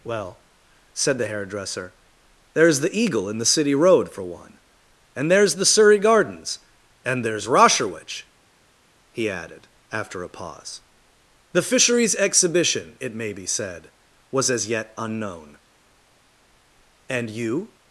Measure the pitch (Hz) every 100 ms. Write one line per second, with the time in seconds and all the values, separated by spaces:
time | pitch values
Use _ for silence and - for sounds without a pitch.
0 | 117 113 92 - _ _ _ _ _ -
1 | 151 127 107 107 98 101 95 - 90 _
2 | _ _ _ _ _ 147 165 139 151 202
3 | 226 113 95 110 117 160 143 139 180 160
4 | 101 - 90 82 - - _ _ _ _
5 | _ - 156 190 202 170 190 208 214 208
6 | 214 220 139 82 - - _ _ _ _
7 | 123 127 113 107 104 156 226 - 110 82
8 | - - - _ _ _ _ _ _ _
9 | _ - 107 90 82 78 - _ _ 110
10 | 101 92 87 - 87 71 - - _ _
11 | _ _ _ _ _ 180 - 247 - 240
12 | 226 170 196 - 175 165 151 113 87 -
13 | 131 113 110 98 92 - 101 85 - _
14 | _ _ _ 135 127 120 104 113 110 -
15 | 113 110 104 85 76 73 _ _ _ _
16 | _ _ _ _ _ _ _ _ _ _
17 | _ 127 117 107 113 139 220 _ _